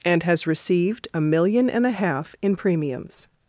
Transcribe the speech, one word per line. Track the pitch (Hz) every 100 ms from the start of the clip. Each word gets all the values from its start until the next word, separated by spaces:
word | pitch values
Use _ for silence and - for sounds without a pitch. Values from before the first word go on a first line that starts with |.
"And | 175 170
has | 170 170 165
received | 160 - 175 180 226 -
a | 165
million | 156 160 180 226 254
and | 233
a | 247
half | 202 185 135 156 -
in | 202
premiums." | 190 202 170 147 123 - - - _